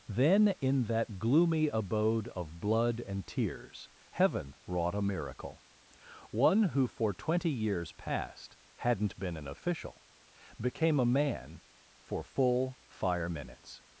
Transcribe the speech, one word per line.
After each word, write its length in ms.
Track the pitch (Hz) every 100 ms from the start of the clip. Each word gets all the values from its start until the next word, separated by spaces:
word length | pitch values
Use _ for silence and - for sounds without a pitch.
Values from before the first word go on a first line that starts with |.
| -
Then 480 | 101 143 202 208 -
in 240 | 131 139
that 340 | 113 113 117 98
gloomy 480 | 113 147 170 160 156
abode 600 | 110 98 107 107 113 98
of 300 | - 80 82
blood 420 | 101 110 120 117
and 240 | 101 98
tears 640 | - - 104 92 120 - - - -
Heaven 440 | - 185 117 69 - -
wrought 260 | 90 85
a 80 | 101
miracle. 640 | 101 92 69 - 71 - - _ - - - - -
One 320 | 107 143 208
who 220 | 196 131 127
for 260 | - 110
twenty 360 | 104 - 170 170
years 440 | 131 107 92 90
past 640 | - - 127 64 - - - - -
hadn't 400 | 123 107 101 -
been 200 | 92 82
an 100 | 71
official 540 | 71 - 170 - - - - - - - -
became 400 | 120 - 160 147
a 60 |
man 560 | 120 131 147 76 65 85 - - - -
for 220 | - 92
full 540 | - - 127 123 131 131 -
fire 400 | - 95 87 85
minutes. 520 | 80 64 - - - - -